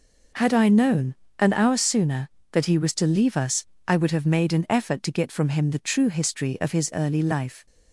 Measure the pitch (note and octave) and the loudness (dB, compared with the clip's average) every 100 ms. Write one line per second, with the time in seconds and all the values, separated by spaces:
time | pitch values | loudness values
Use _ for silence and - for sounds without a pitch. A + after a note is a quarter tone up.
0 | _ _ _ - A#3+ A#3+ G#3+ G#3 C4 F3 | _ _ _ -2 0 4 6 6 4 0
1 | C3 - - - G3 - A3+ B3+ - A#3 | -2 -8 -20 0 2 4 2 2 0 0
2 | D#3+ C3 C#3 _ _ E3 D#3+ E3 D#3 - | 0 -2 -6 _ _ -2 2 0 0 0
3 | D#3+ E3+ B3 D#3 C3 - - - - F3+ | 0 2 0 0 -4 -6 -8 -14 -2 0
4 | D#3+ E3 D3 E3 E3 E3 E3+ A#3+ - C#3+ | 2 0 0 0 2 0 0 -2 -2 -6
5 | - D#3+ E3 - D3 D3+ D3 D3 - - | -4 -4 -4 -2 -2 0 -2 -4 -4 -2
6 | C4 E3 D#3 - C3+ C3 D#3 E3+ D#3 - | 0 -2 -6 -4 -6 -4 -2 -2 -2 -4
7 | D3+ D3+ D#3+ D3+ B2+ - _ _ _ | -2 0 -2 -2 -6 -12 _ _ _